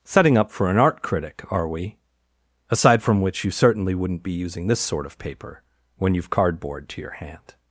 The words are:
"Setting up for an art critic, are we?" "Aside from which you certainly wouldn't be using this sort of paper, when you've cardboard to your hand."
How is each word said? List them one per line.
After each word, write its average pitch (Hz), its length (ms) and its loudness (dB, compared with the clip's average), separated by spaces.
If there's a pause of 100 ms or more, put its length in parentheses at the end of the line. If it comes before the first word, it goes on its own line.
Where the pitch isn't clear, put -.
"Setting 160 340 6
up 107 140 4
for 95 180 0
an 95 80 2
art 135 240 4
critic, 78 480 -6
are 87 180 -2
we?" 82 300 -6 (720)
"Aside 117 340 4
from 101 180 2
which 95 220 -4
you 98 80 -2
certainly 104 440 2
wouldn't 90 280 -4
be 95 80 -6
using 87 360 -6
this 117 120 0
sort 73 260 -6
of 71 120 -16
paper, - 460 -14 (340)
when 95 180 2
you've 87 140 -6
cardboard 73 600 -2
to - 120 -14
your - 100 -12
hand." - 440 -18 (160)